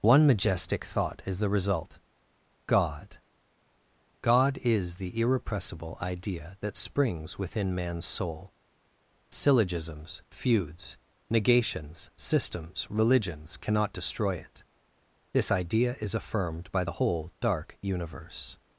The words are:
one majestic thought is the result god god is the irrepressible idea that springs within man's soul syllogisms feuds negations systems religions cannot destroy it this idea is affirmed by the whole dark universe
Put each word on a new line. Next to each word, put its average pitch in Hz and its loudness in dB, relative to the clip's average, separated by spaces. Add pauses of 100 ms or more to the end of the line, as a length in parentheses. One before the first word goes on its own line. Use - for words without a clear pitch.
one 139 6
majestic 104 2
thought - -2
is 95 -2
the 101 0
result 95 0 (640)
god 80 0 (1040)
god 131 4
is 98 2
the 95 -6
irrepressible 107 -2
idea 90 -6
that 117 -6
springs 90 0
within 95 -2
man's 87 -2
soul 85 -4 (760)
syllogisms 87 0
feuds 98 -2 (320)
negations 110 0
systems - 0
religions 104 0
cannot 107 0
destroy 95 -2
it - -14 (680)
this 127 4
idea 110 2
is 107 -2
affirmed 85 -4
by 92 0
the 87 -4
whole 85 0
dark 90 -2
universe 87 -6 (200)